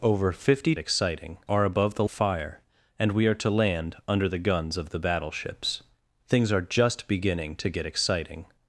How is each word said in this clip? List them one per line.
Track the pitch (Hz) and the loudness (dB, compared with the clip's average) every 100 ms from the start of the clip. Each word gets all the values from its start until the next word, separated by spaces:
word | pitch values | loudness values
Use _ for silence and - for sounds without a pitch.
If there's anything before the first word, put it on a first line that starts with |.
Over | 117 101 95 | 4 4 2
fifty | 85 - 139 165 156 | 2 2 4 2 -2
exciting | - - 92 80 80 - - | -2 -2 -2 -2 -10 -14 -2
are | 104 | 2
above | 101 95 104 101 | 2 2 2 2
the | |
of | 104 | -2
fire, | - 101 87 76 - _ _ _ - | 0 0 0 -6 -12 _ _ _ -2
and | 110 | 0
we | 104 | 2
are | 110 | 2
to | 107 110 | 2 0
land | 107 101 82 82 - | 2 2 0 -4 -8
under | - 101 95 | -2 0 2
the | 87 | 0
guns | 101 90 80 90 | 0 0 0 -6
of | 80 | -6
the | 85 | -4
battleships. | 87 85 78 - - - - - - _ _ _ _ | -2 -2 -4 -8 -10 -6 -8 -8 -14 _ _ _ _
Things | 127 113 | 2 4
are | 101 | 2
just | 90 - 120 - - | 2 2 2 0 -4
beginning | 98 95 85 78 78 | 0 0 -2 -4 -4
to | 98 | -4
get | 85 | -4
exciting. | 80 - - 90 76 - 90 _ | -4 -4 -2 -2 -4 -12 -16 _